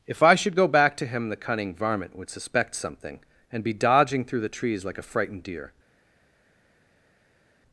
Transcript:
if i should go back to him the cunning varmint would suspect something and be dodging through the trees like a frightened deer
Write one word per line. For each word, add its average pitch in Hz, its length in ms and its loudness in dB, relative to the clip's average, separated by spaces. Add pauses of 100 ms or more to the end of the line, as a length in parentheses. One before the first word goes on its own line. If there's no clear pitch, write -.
if - 160 2
i 170 120 10
should 180 200 -2
go 185 120 4
back 143 300 4
to 151 80 -4
him 117 240 -4
the 104 60 -4
cunning 104 400 -4
varmint 104 400 -2
would 90 140 -12
suspect - 460 -4
something 73 440 -10 (320)
and 113 120 -6
be 113 100 -2
dodging 131 520 4
through 123 160 -4
the 107 80 -4
trees 110 340 -4
like 92 140 -8
a - 60 -12
frightened 101 400 -4
deer 80 300 -12 (2000)